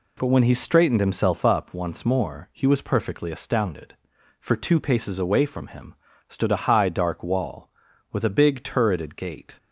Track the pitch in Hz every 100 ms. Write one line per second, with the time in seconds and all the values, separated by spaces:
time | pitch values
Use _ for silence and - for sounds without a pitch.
0 | _ - 127 131 120 123 - 165 170 117
1 | 98 98 95 87 120 90 - 90 90 82
2 | 117 131 82 73 - _ 131 139 - 120
3 | - - 85 78 - 113 101 73 - -
4 | _ _ _ _ - 120 - 170 - 120
5 | - 95 90 107 143 - - 80 73 -
6 | _ _ _ - 107 101 - 113 98 87
7 | 87 82 87 92 78 - _ _ _ _
8 | _ 107 107 104 147 135 - 131 113 87
9 | 78 - 92 76 - - _